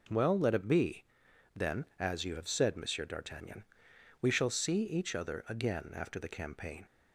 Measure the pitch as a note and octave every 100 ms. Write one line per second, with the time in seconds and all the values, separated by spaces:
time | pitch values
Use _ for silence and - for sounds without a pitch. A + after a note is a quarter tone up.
0 | - A2 C#3+ G3 C3+ G#2+ G2+ E3 F#2 -
1 | _ _ _ - _ - E2+ D2+ D2+ -
2 | F#2 F2 F#2 D#2+ D#2+ - B2 D#2+ - -
3 | D2+ E2 - - - G2+ - _ - -
4 | - - B2+ - B2+ - - F#3 A3 D#3+
5 | F3+ F2+ E2+ D#2+ - A2+ A#2+ F2 - -
6 | E2 - D#2+ - D2+ D2 E2 D2+ - _
7 | _